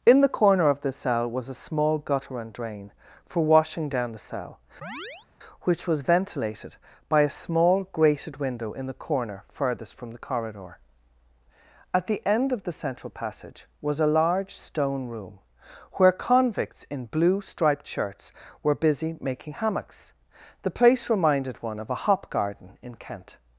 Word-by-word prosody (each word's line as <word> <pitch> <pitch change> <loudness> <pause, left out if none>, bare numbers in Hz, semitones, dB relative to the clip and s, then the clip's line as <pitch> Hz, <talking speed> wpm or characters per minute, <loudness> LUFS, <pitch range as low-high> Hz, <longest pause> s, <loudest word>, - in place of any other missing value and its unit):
In 255 +4 +9
the 275 - +6
corner 195 - +5
of 145 -1 +2
the 140 - -1
cell 120 -2 0
was 125 +1 -5
a 135 - -7
small 155 +3 +1
gutter 135 -3 -3
and 115 -1 -9
drain 105 -4 -9 0.3
for 170 -3 -1
washing 155 0 +4
down 125 -4 -2
the 110 - -5
cell, - - -8 1.0
which 175 0 0
was 155 -4 +1
ventilated 170 - 0 0.3
by 150 -1 +6
a 145 - +3
small 175 +6 +4
grated 155 -4 +1
window 125 -6 -4
in 135 - -8
the 130 - -9
corner 120 -9 -3
furthest 125 -4 -4
from 120 -2 -11
the 120 - -15
corridor. 110 -8 -6 1.1
At 185 0 +1
the 215 0 -2
end 235 +7 +2
of 240 -5 -2
the 175 - -5
central 135 -4 -3
passage - - -8
was 150 +1 -1
a 150 0 +3
large 175 +5 +2
stone 135 -4 -1
room 105 -4 -10 0.6
where 185 0 +7
convicts 250 +3 +1
in 135 -4 -6
blue 170 - +2
striped 150 -7 0
shirts 100 0 -3 0.3
were 150 +2 +1
busy 160 +2 +1
making 135 +3 -6
hammocks. 220 +4 -3 0.5
The - - -3
place 240 +1 +6
reminded 150 - +1
one 110 -2 -5
of 110 - -10
a - - -3
hop 200 -2 +2
garden 100 -2 -4
in 120 -2 -12
Kent. - - -12
150 Hz, 165 wpm, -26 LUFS, 125-175 Hz, 1.1 s, In